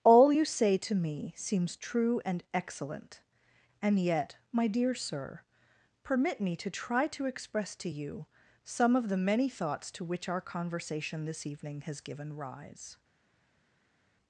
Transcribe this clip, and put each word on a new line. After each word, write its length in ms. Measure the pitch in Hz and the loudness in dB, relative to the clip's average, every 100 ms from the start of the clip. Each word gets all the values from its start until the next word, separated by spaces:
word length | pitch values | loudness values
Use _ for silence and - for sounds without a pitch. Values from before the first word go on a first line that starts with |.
All 300 | 226 233 285 | 12 12 10
you 140 | 294 | 6
say 320 | 302 - 214 190 | 2 2 4 4
to 180 | - | 2
me 380 | 202 160 147 - | 0 0 -4 -8
seems 400 | - - 190 175 | -10 -2 0 0
true 460 | - - 240 233 240 | -4 -4 0 0 0
and 180 | - 175 - | -2 -4 -2
excellent; 680 | 185 - - 143 151 - - _ _ _ _ _ _ | -4 -4 -10 -8 -10 -14 -20 _ _ _ _ _ _
and 180 | 208 202 | 2 2
yet, 380 | 180 160 - - _ | 4 0 -2 -10 _
my 160 | 233 | 0
dear 300 | 233 220 254 | 2 2 0
sir, 460 | 240 - 147 135 - _ _ _ _ _ _ | 0 -6 -6 -8 -12 _ _ _ _ _ _
permit 360 | - 262 311 - | -2 0 0 0
me 160 | 190 | -4
to 140 | 170 196 | -2 -6
try 360 | - - 240 214 | -8 -2 0 0
to 180 | - | -2
express 500 | 269 262 - 214 202 | -6 -6 -6 -6 -6
to 140 | - 180 | -8 -8
you 380 | 147 143 - 151 _ _ _ | -6 -8 -10 -14 _ _ _
some 300 | - - 240 | -16 2 4
of 140 | 254 226 | 4 2
the 100 | 190 | 0
many 300 | 185 220 269 | 2 2 0
thoughts 420 | - 160 139 - | -2 -4 -4 -8
to 140 | - | -10
which 240 | 170 175 - | -6 -6 -4
our 120 | 180 | -6
conversation 840 | - 175 175 170 - 156 147 160 | -6 -8 -6 -6 -6 -6 -6 -6
this 240 | 156 160 151 | -6 -6 -10
evening 320 | 147 151 147 | -10 -10 -10
has 180 | 147 143 | -10 -12
given 360 | - 139 147 147 | -12 -10 -10 -10
rise. 600 | 135 131 151 - - - _ _ _ _ _ _ _ _ _ _ _ _ | -12 -12 -16 -18 -18 -20 _ _ _ _ _ _ _ _ _ _ _ _